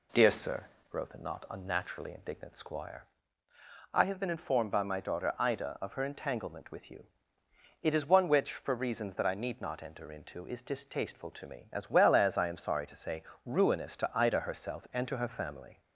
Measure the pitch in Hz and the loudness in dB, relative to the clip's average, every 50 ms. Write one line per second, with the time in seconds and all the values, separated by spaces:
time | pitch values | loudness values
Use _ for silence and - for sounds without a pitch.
0 | _ _ - 120 113 104 - - - 92 60 - - - - _ _ _ - 82 | _ _ 6 8 10 10 8 6 0 -2 -2 -4 -6 -10 -20 _ _ _ -6 -6
1 | 76 - - - 82 80 82 - - - - 98 92 95 92 90 90 - - - | -6 -6 -10 -10 -6 -6 -6 -8 -8 -10 -10 -8 -4 0 -2 -2 -2 -2 -8 -8
2 | 78 82 82 - - - 80 - - - - - - - 78 76 76 - - - | -8 -10 -10 -8 -8 -8 -8 -8 -10 -14 -12 -14 -10 -8 -6 -6 -6 -8 -12 -14
3 | - _ _ _ _ _ _ _ _ _ _ - - - - - - _ - 156 | -16 _ _ _ _ _ _ _ _ _ _ -20 -20 -20 -20 -20 -18 _ 4 4
4 | 185 190 196 185 196 180 170 160 - - 139 120 113 104 104 104 101 98 95 95 | 4 4 4 -2 -2 -2 -2 -4 0 2 2 2 4 4 2 0 2 2 -2 -2
5 | 95 101 85 87 90 82 - - 120 123 113 98 78 69 69 - 95 98 - - | -2 -2 -2 0 0 -2 0 2 0 0 0 0 -2 -6 -4 -6 -6 -6 -4 -4
6 | 135 139 143 - - 147 131 113 - 85 80 80 - - - 78 - - - - | -4 -4 -6 -4 -4 -4 -2 -2 -4 -6 -10 -12 -12 -12 -12 -12 -12 -14 -16 -18
7 | - _ _ _ _ _ _ _ _ _ _ _ - - _ _ - 160 147 156 | -18 _ _ _ _ _ _ _ _ _ _ _ -20 -20 _ _ 0 2 2 2
8 | 139 139 185 190 185 165 147 143 135 - - - _ - 131 117 127 127 113 - | 4 6 6 6 8 6 4 4 4 0 -10 -6 _ -2 -2 0 0 -2 0 -2
9 | 107 98 90 - 98 92 95 98 117 127 117 - 104 82 78 - 82 80 78 76 | -2 -4 -2 0 0 0 0 0 -4 -4 -4 -4 -6 -6 -6 -6 -8 -12 -12 -12
10 | 78 76 78 76 76 - - 87 90 - 120 120 - - 139 - - _ - 151 | -12 -12 -12 -12 -12 -12 -10 -10 -8 -6 -8 -8 -4 -6 -6 -6 -6 _ -4 -4
11 | 113 - - - - 82 - - - 71 67 62 - - - 101 - - 127 170 | -4 -4 -6 -10 -12 -12 -10 -10 -12 -12 -12 -14 -14 -8 -8 -8 -6 2 4 6
12 | 202 202 135 117 101 98 90 - 87 87 85 - - - 78 73 73 - - - | 6 8 8 6 6 4 4 2 0 0 -2 -4 -2 -2 0 0 -2 -4 -10 -8
13 | - 85 80 80 - - - - _ 123 123 170 202 147 98 85 73 73 - - | -6 -6 -6 -6 -8 -14 -20 -14 _ -4 2 2 4 4 4 2 0 -6 -2 -2
14 | - - - 113 120 120 107 85 - 95 80 - - - 76 - - - - 123 | -4 -2 2 2 2 4 2 2 0 -2 -6 -4 -6 -6 -6 -6 -10 -6 -4 -4
15 | 127 123 135 120 123 117 - - 92 76 73 67 64 - - _ _ _ _ | -2 -2 -2 -2 -2 -4 -2 -4 -6 -6 -6 -10 -14 -16 -20 _ _ _ _